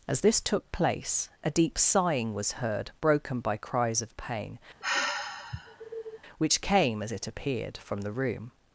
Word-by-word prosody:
As - - +3
this - - +6
took - - -2
place - - 0
a 155 - -1
deep 165 +1 +1
sighing 150 - +5
was 105 0 0
heard, 110 -4 -4
broken 150 -5 +1
by 105 -1 -2
cries 115 0 0
of 115 0 -10
pain, - - -8 1.8
which 155 -1 +4
came, 130 - +2
as 105 - -6
it 110 -1 -6
appeared, 115 +1 -5
from 100 -1 -8
the 105 0 -6
room. 120 -2 -4
120 Hz, 150 wpm, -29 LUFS, 110-150 Hz, 1.8 s, this